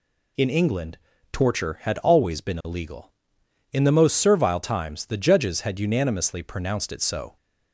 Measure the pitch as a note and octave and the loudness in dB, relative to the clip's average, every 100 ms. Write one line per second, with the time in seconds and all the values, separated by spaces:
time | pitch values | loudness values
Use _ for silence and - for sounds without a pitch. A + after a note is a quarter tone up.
0 | _ _ _ - C3 D3+ F3 F#2 D#2+ - | _ _ _ -2 0 2 0 0 -6 -12
1 | _ _ _ - C3 - E2 D#2+ - G#2 | _ _ _ 0 2 2 -4 -4 -4 -2
2 | D#3 E3+ G2 D#2 - E2 E2 F2 D#2+ C2+ | 4 4 4 -4 -6 -8 -6 -8 -8 -12
3 | - _ _ _ _ _ _ C3+ C#3 D#3 | -18 _ _ _ _ _ _ 0 4 6
4 | D#3+ - G3+ G3+ G#2 F2+ - G#2 D#2+ D2+ | 4 4 2 4 4 0 -2 -4 -4 -10
5 | - G#2 G2 F#3+ G#2+ E2 A2 F#2+ G#2 A#2 | -8 -2 4 4 2 -4 -6 -4 -2 0
6 | C#3 F#2+ - F2 - F#2+ F#2 G#2 - - | 0 -2 -4 -6 -8 -6 -4 -4 -6 -6
7 | - D#2 A1+ _ _ _ _ | -6 -6 -10 _ _ _ _